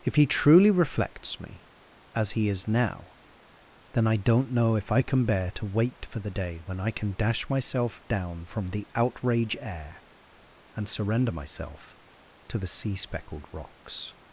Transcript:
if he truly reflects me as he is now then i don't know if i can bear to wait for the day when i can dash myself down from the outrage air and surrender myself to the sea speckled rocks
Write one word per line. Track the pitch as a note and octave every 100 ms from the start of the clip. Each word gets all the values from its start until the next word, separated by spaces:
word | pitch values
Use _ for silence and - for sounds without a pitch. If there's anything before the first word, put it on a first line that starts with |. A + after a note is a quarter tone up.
if | -
he | D3
truly | C#3+ - C#3+ E3+ G#3
reflects | F3+ E3 - G2 - - -
me | - - - - - - -
as | A2+ G#2+
he | A2+ G#2
is | G2 -
now | A2+ A#2+ G1+ F2+ - - - - - - - -
then | - A2
i | A2
don't | G2 A#2 B2+
know | A#2+ A2+
if | A2 -
i | A2+
can | - C3
bear | A#2 G2 F#2
to | -
wait | G#2 G2+ B2 -
for | - A2+
the | G2+
day | G2 F2+ E2
when | D#2+ F#2
i | G2+
can | - G#2
dash | F#2+ G#2 A#2 -
myself | C3+ - B2+ A#2+ - -
down | G#2 F2 E2+
from | E2+ A2 F#2
the | G#2 G#2
outrage | - A#2+ - B2 A#2 A2+ A2+
air | A2+ F2 D2 - - - - - - - -
and | - G#2
surrender | - G#2 A#2 B2
myself | E2 D2 - D2+ D2+ - - - - - - -
to | G#2+
the | F#2
sea | - A2
speckled | F#2+ - D#2 - D2+ -
rocks | D#2 D2 - - - - - -